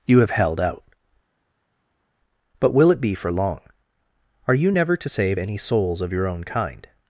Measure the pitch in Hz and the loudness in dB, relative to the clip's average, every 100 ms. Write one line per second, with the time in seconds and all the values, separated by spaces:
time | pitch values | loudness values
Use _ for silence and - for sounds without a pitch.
0 | - 123 113 - 85 82 90 - _ _ | 6 4 4 2 0 0 -4 -4 _ _
1 | _ _ _ _ _ _ _ _ _ _ | _ _ _ _ _ _ _ _ _ _
2 | _ _ _ _ _ _ 135 127 165 165 | _ _ _ _ _ _ 2 4 4 4
3 | 113 92 90 87 98 80 _ _ _ _ | -2 -2 -4 -2 -2 -4 _ _ _ _
4 | _ _ _ _ - 131 180 190 165 175 | _ _ _ _ -2 0 2 0 0 -2
5 | 139 - 98 95 92 104 - 113 92 87 | -4 -2 0 -2 -4 -6 -2 0 0 -2
6 | 90 92 95 87 85 120 90 55 - _ | -4 -2 -4 -6 -6 -6 -6 -10 -20 _